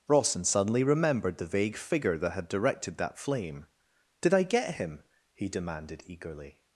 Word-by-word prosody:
Rawson 140 -11 +4
suddenly 105 +6 +4
remembered 140 - +2
the - - -6
vague 100 +4 -1
figure 155 - 0
that 85 +2 -2
had 90 -1 -7
directed - - -1
that - - -5
flame. 85 - -5 0.5
"Did 175 - +3
I 190 -1 +7
get 185 -2 0
him?" 75 - -7 0.3
he 100 - -6
demanded 80 -4 -8
eagerly. 75 -5 -14
95 Hz, 160 wpm, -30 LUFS, -, 0.5 s, I